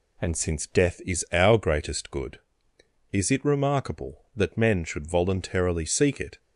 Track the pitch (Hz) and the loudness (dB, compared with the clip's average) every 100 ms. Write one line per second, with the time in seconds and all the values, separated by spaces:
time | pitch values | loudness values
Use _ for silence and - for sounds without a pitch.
0 | _ _ 90 80 - 78 - - 87 - | _ _ -4 -2 -4 -4 0 2 2 0
1 | - 85 - 87 95 113 87 76 - 78 | -6 -6 -2 4 6 4 2 -2 -2 -10
2 | - 71 64 - _ _ _ _ _ _ | -8 -8 -8 -12 _ _ _ _ _ _
3 | _ 98 98 135 143 143 139 143 - - | _ -2 0 0 2 0 0 0 -4 -10
4 | 67 - _ - 90 - 113 95 80 85 | -10 -12 _ -2 -2 2 2 2 -2 -8
5 | 78 87 90 95 - 92 90 85 78 - | -2 0 2 -2 -2 0 0 0 -2 0
6 | 147 - - - _ | 0 0 -10 -12 _